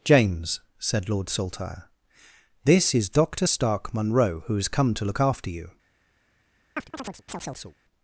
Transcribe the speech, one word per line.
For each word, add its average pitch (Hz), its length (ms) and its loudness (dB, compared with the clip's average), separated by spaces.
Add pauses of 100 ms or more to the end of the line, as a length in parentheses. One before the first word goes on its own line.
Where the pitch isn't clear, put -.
"James," 95 580 2 (180)
said 98 280 -2
Lord 101 220 -2
Saltire, 92 600 -8 (720)
"this 170 300 6
is 107 120 2
Doctor - 380 2
Stark 113 500 -2
Munro, 110 540 0
who 113 80 -2
has 101 140 -2
come 131 260 0
to 107 100 -4
look 101 140 -4
after 139 320 0
you." 85 220 -12 (2250)